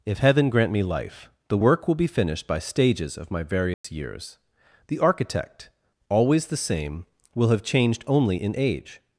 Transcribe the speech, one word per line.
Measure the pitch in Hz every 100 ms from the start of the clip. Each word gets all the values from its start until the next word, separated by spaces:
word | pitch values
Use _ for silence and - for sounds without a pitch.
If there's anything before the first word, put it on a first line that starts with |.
If | - 98
Heaven | 135 139 139
grant | 117 110
me | 104
life, | 92 78 52 - - _ _
the | 104
work | 113 165 -
will | 160
be | 170
finished | - 87 78 -
by | 78
stages | - - 127 87 76 -
of | 80
my | 90
various | 80 95 90 90 -
years; | 78 65 50 - - _ _ _ _ _
the | 151
architect, | 165 185 - 92 - _ - _ _ _ _
always | 104 123 160 -
the | 151
same, | - 85 73 78 90 _ _
will | 117 117
have | 110
changed | - 131 120 113 -
only | 143 117
in | 90 101 120
age. | 135 73 - - _